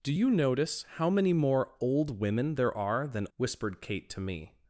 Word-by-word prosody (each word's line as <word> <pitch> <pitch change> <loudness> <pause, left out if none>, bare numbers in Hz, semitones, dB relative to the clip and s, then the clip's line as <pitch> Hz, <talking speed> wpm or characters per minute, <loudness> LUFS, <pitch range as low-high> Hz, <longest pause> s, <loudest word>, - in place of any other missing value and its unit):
"Do 140 -1 -1
you 210 - +3
notice 150 - +2
how 165 0 -1
many 190 -1 +4
more 135 -5 +2
old 135 -2 0
women 120 +9 0
there 125 -4 +1
are 105 +6 0
than?" 105 -8 -5
whispered 115 -6 -4
Kate - - -6
to 95 - -8
me. 90 -5 -8
130 Hz, 190 wpm, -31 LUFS, 110-155 Hz, -, many